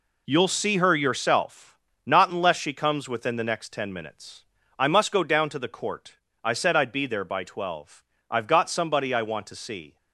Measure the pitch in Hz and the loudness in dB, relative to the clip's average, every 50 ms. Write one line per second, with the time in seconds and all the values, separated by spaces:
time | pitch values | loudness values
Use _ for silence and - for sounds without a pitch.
0 | _ _ _ _ _ - 131 165 190 175 - - - 208 208 180 180 185 170 151 | _ _ _ _ _ 0 2 2 4 2 0 -2 -2 0 0 2 4 2 2 2
1 | 143 131 120 - - 175 147 107 - - - - - - _ _ _ _ _ _ | 2 0 -2 0 2 2 2 2 2 -2 -12 -20 -20 -20 _ _ _ _ _ _
2 | _ 127 143 170 190 180 185 175 175 175 160 - - 156 135 - 151 151 147 147 | _ 4 4 4 4 4 2 4 4 4 4 4 -4 -8 -6 -2 -2 0 0 0
3 | 123 131 123 113 - 127 120 117 113 117 113 107 - - - 117 107 101 92 90 | -4 -6 -8 -4 -2 -4 -2 -2 -2 -2 -4 -4 -6 -12 -8 -8 -8 -6 -8 -10
4 | 78 69 _ _ - - - - _ _ _ _ _ _ _ - 131 139 170 208 | -12 -12 _ _ -20 -20 -20 -20 _ _ _ _ _ _ _ 0 0 4 4 4
5 | 214 - - 196 170 143 156 151 156 151 151 139 123 110 - - 127 107 85 - | 2 4 0 0 2 4 2 2 2 0 -4 -8 -8 -8 -10 -8 -6 -6 -6 -8
6 | _ - _ _ _ _ _ _ - 110 120 - - 180 165 156 139 117 107 139 | _ -20 _ _ _ _ _ _ -4 -4 -2 0 0 2 2 2 2 2 -2 -6
7 | 139 127 113 101 95 87 98 95 92 - - 113 101 92 82 76 73 _ - - | -4 -2 -4 -4 -4 -4 -6 -6 -6 -8 -8 -6 -6 -6 -6 -8 -12 _ -20 -20
8 | _ _ _ _ _ _ 113 117 107 107 156 170 170 - - 180 170 160 147 143 | _ _ _ _ _ _ -2 -2 2 4 4 4 4 2 -2 -4 -2 0 0 -2
9 | 139 131 123 117 113 107 110 107 101 - 92 - - - 113 90 78 71 _ _ | 0 0 -2 -2 -2 -2 -4 -6 -8 -10 -16 -14 -12 -10 -10 -12 -12 -16 _ _
10 | _ _ | _ _